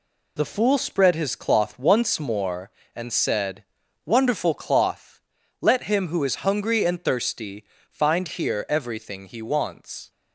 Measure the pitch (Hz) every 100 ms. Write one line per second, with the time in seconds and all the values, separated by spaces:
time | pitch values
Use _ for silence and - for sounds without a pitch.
0 | _ _ _ - 147 - 240 277 - -
1 | 185 160 147 - - 117 104 - 135 220
2 | 233 - 139 107 95 90 98 _ _ 117
3 | 120 - - 110 98 92 _ _ _ _
4 | - 233 262 214 175 - - 135 101 87
5 | - _ _ _ _ _ 175 254 170 208
6 | 180 165 139 - 190 208 202 226 175 180
7 | - 123 - - 104 101 _ _ _ _
8 | 151 170 180 - 139 104 - 151 123 110
9 | - 98 98 117 110 147 107 82 - -
10 | - _ _